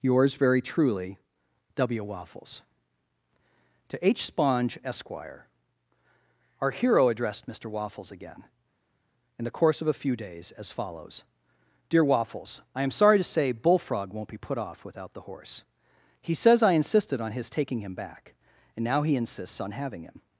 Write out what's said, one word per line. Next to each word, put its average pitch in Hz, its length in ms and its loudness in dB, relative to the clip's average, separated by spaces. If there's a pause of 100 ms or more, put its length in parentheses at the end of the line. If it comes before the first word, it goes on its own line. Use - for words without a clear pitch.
'Yours 131 300 6
very 127 300 4
truly, 98 560 0 (560)
'W. 117 280 -2
WAFFLES. - 600 -12 (1200)
'To - 200 -2
H. - 180 2
SPONGE, 123 580 0
Esquire'. 76 640 -12 (1120)
Our 139 120 0
hero 175 380 4
addressed 113 380 -4
Mister 113 220 -12
Waffles 104 420 -8
again, 90 340 -16 (920)
in 117 60 -6
the 117 60 -4
course 156 320 2
of 156 60 0
a 147 120 -4
few 127 160 -2
days, 87 360 -14
as - 200 -14
follows: 87 520 -10 (680)
'DEAR 165 120 6
WAFFLES, 117 600 0 (120)
'I 135 80 -2
am 135 80 0
sorry 208 280 6
to 185 60 2
say 139 280 0
Bullfrog 117 640 2
won't 107 160 -8
be 110 80 -12
put - 180 -6
off 92 300 -8
without 95 260 -14
the - 160 -16
horse. 80 360 -14 (540)
He - 140 -6
says 226 300 6
I 202 100 6
insisted 156 480 2
on 110 120 -4
his 123 180 -8
taking 139 300 -2
him 98 140 -10
back, 90 400 -12 (420)
and 117 80 -4
now 135 180 2
he 151 140 2
insists 113 440 -6
on 101 120 -6
having 110 320 -8
him. - 180 -20 (180)